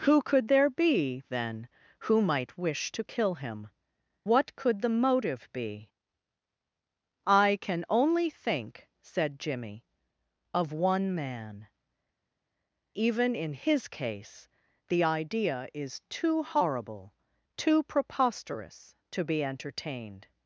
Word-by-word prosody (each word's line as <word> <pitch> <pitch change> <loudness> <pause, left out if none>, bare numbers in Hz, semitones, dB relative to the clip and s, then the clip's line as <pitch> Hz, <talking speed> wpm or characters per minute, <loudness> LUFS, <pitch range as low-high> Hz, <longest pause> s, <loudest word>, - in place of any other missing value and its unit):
"Who 295 0 +6
could 265 -5 +3
there 275 +2 +6
be, 250 - +2
then, 115 -2 -4 0.4
who 220 0 +6
might 145 -9 -1
wish 165 -5 -2
to 225 - -3
kill 210 -4 -1
him, 115 -8 -9 0.6
what 250 +6 +4
could 235 -5 0
the 240 - +2
motive 235 - +1
be?" 110 -4 -7 1.3
"I 200 +1 +7
can 175 -4 -3
only 325 +9 +4
think," 300 - -5
said 150 -6 -3
Jimmy, 120 -7 -7 0.7
"of 175 -3 0
one 185 +4 +1
man; 110 -8 -7 1.3
even 235 +2 +2
in 160 -2 -4
his 290 - 0
case 110 -7 -8 0.4
the 175 -1 +3
idea 160 - -1
is 140 -3 -7
too 320 -1 0
horrible 120 - -2 0.5
too 315 -1 +4
preposterous 270 -5 -2 0.2
to 180 - -2
be 155 -2 0
entertained." 130 -6 -8
175 Hz, 115 wpm, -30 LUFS, -, 1.3 s, I